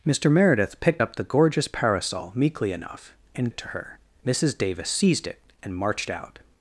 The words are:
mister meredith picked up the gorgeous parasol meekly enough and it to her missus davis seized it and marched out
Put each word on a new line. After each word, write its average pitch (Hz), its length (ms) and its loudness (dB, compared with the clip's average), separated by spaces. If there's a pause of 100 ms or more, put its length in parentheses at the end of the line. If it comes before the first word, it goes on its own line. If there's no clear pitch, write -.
mister 147 280 2
meredith 151 480 4
picked - 240 2
up - 160 0
the 101 80 -6
gorgeous 156 420 2
parasol 92 680 -2
meekly 127 360 0
enough - 420 -12 (220)
and 123 160 -2
it 113 100 -6
to - 100 -14
her - 320 -12 (240)
missus 127 300 0
davis 90 360 -4
seized - 360 2
it - 140 -10 (240)
and 95 120 -6
marched 101 340 -2
out 85 300 -10 (200)